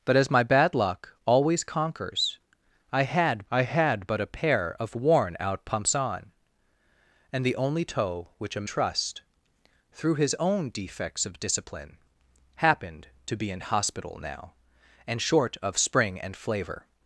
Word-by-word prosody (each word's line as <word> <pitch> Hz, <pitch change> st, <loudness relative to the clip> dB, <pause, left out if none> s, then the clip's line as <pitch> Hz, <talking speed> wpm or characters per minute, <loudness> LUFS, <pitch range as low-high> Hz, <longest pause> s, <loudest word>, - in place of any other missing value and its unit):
But 130 Hz, -, +4 dB
as 135 Hz, +1 st, +4 dB
my 125 Hz, -2 st, +7 dB
bad 135 Hz, +8 st, +5 dB
luck 100 Hz, -8 st, -1 dB
always 145 Hz, +8 st, +5 dB
conquers 160 Hz, 0 st, -1 dB, 0.5 s
I 135 Hz, +1 st, +3 dB
had 140 Hz, -, +1 dB
I 125 Hz, +1 st, +3 dB
had 130 Hz, -, +1 dB
but 110 Hz, -2 st, -1 dB
a 100 Hz, -, -2 dB
pair 155 Hz, -3 st, 0 dB
of 115 Hz, -2 st, -6 dB
worn 125 Hz, -, +3 dB
out 95 Hz, 0 st, -4 dB
pumps 110 Hz, -2 st, +1 dB
on, -, -, -3 dB, 1.0 s
and 130 Hz, -1 st, -2 dB
the 125 Hz, -, +2 dB
only 150 Hz, +6 st, -1 dB
toe 85 Hz, -1 st, -3 dB
which 105 Hz, +2 st, -8 dB
a 105 Hz, 0 st, -6 dB
trust -, -, -1 dB, 0.7 s
(through 160 Hz, +1 st, -1 dB
his 145 Hz, -3 st, +2 dB
own 180 Hz, -2 st, 0 dB
defects 100 Hz, -5 st, -4 dB
of -, -, -12 dB
discipline) -, -, -3 dB, 0.6 s
happened 95 Hz, -, +1 dB, 0.2 s
to 110 Hz, -, -5 dB
be 105 Hz, -1 st, -4 dB
in 95 Hz, 0 st, -8 dB
hospital -, -, -2 dB
now, -, -, -11 dB, 0.5 s
and 115 Hz, 0 st, -3 dB
short 155 Hz, -8 st, +3 dB
of 100 Hz, -3 st, -4 dB
spring 100 Hz, -8 st, +3 dB
and 95 Hz, 0 st, -9 dB
flavour. 105 Hz, -5 st, -6 dB
125 Hz, 155 wpm, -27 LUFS, 100-155 Hz, 1.0 s, my